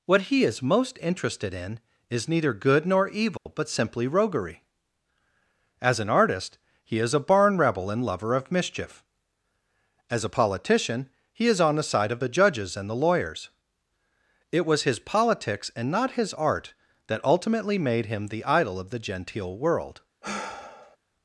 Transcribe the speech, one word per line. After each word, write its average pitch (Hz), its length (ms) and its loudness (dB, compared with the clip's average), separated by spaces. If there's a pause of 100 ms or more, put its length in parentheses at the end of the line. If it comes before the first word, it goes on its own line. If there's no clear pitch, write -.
What 196 180 4
he 269 200 2
is 131 200 0
most 196 380 2
interested 131 520 -4
in 95 260 -8 (300)
is 117 180 -4
neither 156 260 0
good 135 320 2
nor 190 220 2
evil 208 420 -4
but - 200 -6
simply 120 380 -2
roguery. 147 580 0 (1120)
As 123 200 2
an 101 100 -4
artist, 131 480 2 (260)
he 110 160 -2
is 117 140 2
a 151 60 4
barn 196 380 4
rebel 101 320 2
and 110 140 -2
lover 107 300 -2
of 131 180 -2
mischief. - 520 -4 (1040)
As 117 140 -2
a 113 60 -4
politician 123 840 0 (220)
he 226 140 -2
is 220 140 4
on 151 160 4
the 151 80 -2
side 107 280 0
of 120 100 -4
the 131 100 -2
judges 123 460 0
and 98 140 -8
the 113 60 -4
lawyers. 131 540 -2 (1000)
It 160 160 0
was 156 180 2
his 123 140 2
politics 208 760 0
and 120 160 -2
not 247 200 0
his 220 220 -4
art 127 400 -2 (360)
that 110 160 -2
ultimately 202 540 2
made 120 280 0
him 104 220 -4
the 107 160 -8
idol 135 340 0
of 92 120 -8
the 120 100 -6
genteel 92 580 -8
world. 117 440 -4 (1200)